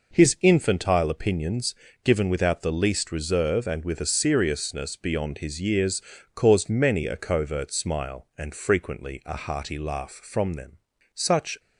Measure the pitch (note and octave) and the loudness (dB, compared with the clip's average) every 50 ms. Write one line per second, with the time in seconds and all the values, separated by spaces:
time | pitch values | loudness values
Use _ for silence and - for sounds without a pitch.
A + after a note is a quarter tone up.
0 | _ _ - - E3+ C#3 - _ - F#3 F3+ D3+ - - G2 F2 - G2 F#2 F2 | _ _ 6 6 6 6 6 _ 6 6 6 6 4 2 0 0 2 2 2 4
1 | E2 D#2 D#2 _ - G#2+ F#2+ E2 D#2 E2 G#2+ B2 B2 - - _ - - _ _ | 2 0 -2 _ -2 -2 0 0 -2 -2 -4 -4 -4 -6 -8 _ -20 -20 _ _
2 | _ - A#2 G#2 G2+ F#2 F2+ F2 F2+ F2 E2 - - E2 D#2+ E2 F#2+ G#2+ G2 - | _ 4 4 4 4 0 2 2 2 2 2 0 -2 -2 0 2 2 2 0 -2
3 | - - E2+ D#2+ D#2 D#2+ F#2 F2 D#2+ D2+ E2+ A#2 A#2+ - E2 D#2+ D#2 E2+ D#2+ - | -4 -6 -6 -6 -2 0 0 2 2 2 0 -2 -2 -2 -6 -4 -4 -6 -6 -4
4 | D#2 - - - - D3+ D3+ B2+ F#2+ D2+ D2 - - - - D2+ C#2+ C#2 - _ | -4 -4 -2 -2 0 2 2 2 2 0 0 -2 -6 -10 -8 -8 -10 -10 -12 _
5 | - F2+ D#2+ D#2 D2+ D2+ D2 - E2 D2+ D2 E2 F#2 G#2 G#2+ G2 F#2+ F#2+ - - | -4 -4 -2 -2 -2 -4 -6 -8 -8 -10 -8 -4 -2 0 2 2 2 2 -2 -4
6 | - - - - - _ _ - - A2+ G#2+ G2 - - A2 A#2+ C#3+ C#3 A2 E2+ | -10 -12 -20 -20 -20 _ _ 2 6 6 6 6 4 -2 0 2 2 2 2 0
7 | D2+ B1 - - - - F2+ D#2+ D#2 C#2+ D2+ C#2+ C#2 - - - - F2 D#2 D2 | -2 -4 -6 -8 -4 -2 0 0 0 -2 -4 -6 -6 -6 -6 -6 -4 -2 -4 -4
8 | C2+ C2+ C2+ B1+ - _ _ - D2+ D2 - - - - G#2 F2+ - - C#2 - | -4 -6 -10 -14 -16 _ _ -10 -10 -10 -10 -8 0 2 2 2 2 -6 -12 -10
9 | - C2+ C2+ C2 _ D#2 D2+ C#2+ - - D2+ C#2+ C#2+ - D2+ D2 D2+ D2+ C#2+ C#2 | -10 -12 -12 -12 _ -10 -10 -8 -6 -6 -6 -6 -6 -8 -8 -6 -6 -6 -6 -6
10 | C2+ - - - - - - A#2 G2+ F#2+ E2+ C#2+ C2 C2+ - _ _ _ _ _ | -8 -10 -16 -20 -20 -6 -4 -2 -2 -2 -4 -8 -10 -16 -20 _ _ _ _ _
11 | _ _ _ - - - F3+ D#3 - - - - _ _ _ | _ _ _ -8 -2 0 0 0 0 -6 -14 -14 _ _ _